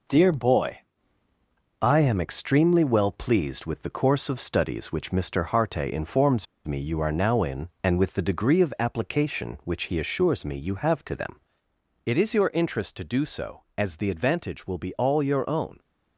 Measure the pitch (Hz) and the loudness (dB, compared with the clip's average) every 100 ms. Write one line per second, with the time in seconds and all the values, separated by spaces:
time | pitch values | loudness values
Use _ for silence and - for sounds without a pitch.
0 | _ 143 185 147 120 120 69 - _ _ | _ 4 4 4 2 2 2 -8 _ _
1 | _ _ _ _ _ _ _ _ 113 147 | _ _ _ _ _ _ _ _ 2 4
2 | 143 101 82 - - 139 170 170 147 110 | 4 2 -2 -6 2 4 6 4 4 4
3 | 101 - - 113 71 65 78 76 - - | 2 -2 0 2 2 -6 -6 -6 -6 0
4 | 131 139 - 127 - 92 76 57 - 80 | 2 2 0 -4 0 0 0 -4 -4 -6
5 | - 92 - 92 82 113 113 - 69 78 | 0 -2 0 -2 0 0 0 -2 -4 -4
6 | 78 135 143 120 - _ - 69 71 80 | -2 2 2 2 -4 _ -6 -4 -2 -2
7 | 78 76 104 120 80 65 - _ 92 90 | 0 0 0 2 0 -4 -10 _ 0 2
8 | 95 - 87 85 113 175 165 - 117 - | 2 0 -2 0 2 2 2 0 -2 -2
9 | 107 151 147 - 58 - - 85 - 85 | -2 -2 -2 -4 -8 -8 -6 -6 -2 -4
10 | 76 - 180 131 73 69 80 95 151 160 | -2 0 0 0 -4 -6 -4 -2 -2 -2
11 | - 67 - - _ _ _ _ _ _ | -4 -8 -8 -12 _ _ _ _ _ _
12 | - 120 220 220 190 170 170 - 98 - | -2 0 2 2 2 0 -2 -2 -6 -8
13 | 80 127 147 - 57 - _ - 104 82 | -4 -2 -2 -6 -8 -10 _ -4 -4 -2
14 | 101 82 123 165 - 76 - 90 92 - | -4 0 0 0 -4 -10 -8 -6 -6 -2
15 | 127 151 139 139 - 156 117 - _ _ | 0 0 0 -2 -2 -4 -4 -10 _ _
16 | _ | _